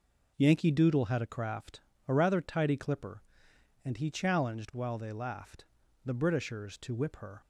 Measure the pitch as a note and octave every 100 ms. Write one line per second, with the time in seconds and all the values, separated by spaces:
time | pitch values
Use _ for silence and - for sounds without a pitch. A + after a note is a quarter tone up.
0 | _ _ _ - C#3+ D#3+ E3+ C#3+ E3 D3+
1 | G#2+ B2 A#2 - A2+ A2 - - _ _
2 | - C3+ F3+ F#3 - E3 D3+ C#3+ - C#3
3 | G2 G2 _ _ _ _ _ _ C3 A2
4 | D#3 - F#3 F3+ B2 A2+ G#2+ B2 B2 A#2
5 | A2 G#2+ B2 G2+ G2 - - _ _ _
6 | C3 B2 E3 D#3 - A2+ G#2 - - A#2
7 | D3+ - G2+ G2